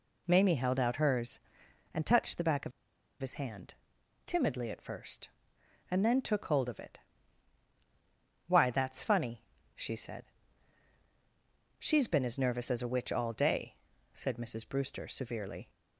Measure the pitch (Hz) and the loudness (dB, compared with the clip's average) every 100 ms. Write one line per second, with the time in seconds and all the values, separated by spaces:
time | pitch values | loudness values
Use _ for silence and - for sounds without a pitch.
0 | _ _ - 180 196 139 127 135 123 123 | _ _ 2 4 6 4 2 2 0 2
1 | 151 127 120 - _ _ - _ _ 151 | 2 2 -2 -6 _ _ -20 _ _ -4
2 | - 240 - - 165 143 - - _ _ | 2 2 2 -2 0 0 -4 -14 _ _
3 | _ _ 135 - 131 101 - - _ _ | _ _ -8 -4 -8 -8 -14 -20 _ _
4 | _ _ - 349 226 123 117 - - 104 | _ _ -2 2 2 0 -4 -6 -6 -8
5 | - - - _ _ _ _ _ _ 185 | -8 -12 -12 _ _ _ _ _ _ 0
6 | 214 254 - 208 - 147 120 110 90 - | 2 2 0 -2 2 2 2 -6 -14 -18
7 | _ _ _ _ _ _ _ _ _ _ | _ _ _ _ _ _ _ _ _ _
8 | _ _ _ _ - 175 127 127 131 - | _ _ _ _ 4 4 6 2 -2 -4
9 | - 196 127 117 _ _ _ - - 113 | 2 2 0 -8 _ _ _ -10 -6 -4
10 | - 101 - _ _ _ _ _ _ _ | -6 -10 -12 _ _ _ _ _ _ _
11 | _ _ _ _ _ _ _ _ - 302 | _ _ _ _ _ _ _ _ 2 2
12 | 247 147 127 113 127 123 120 120 120 127 | 4 2 0 0 0 0 0 0 0 -2
13 | - 110 117 113 147 - - _ _ _ | 0 -2 -2 0 2 0 -4 _ _ _
14 | _ - 135 117 120 113 - 139 139 - | _ -6 -4 -4 -4 -6 -4 -4 -4 -6
15 | 82 - 123 113 98 90 120 _ _ | -8 -6 -4 -6 -6 -8 -12 _ _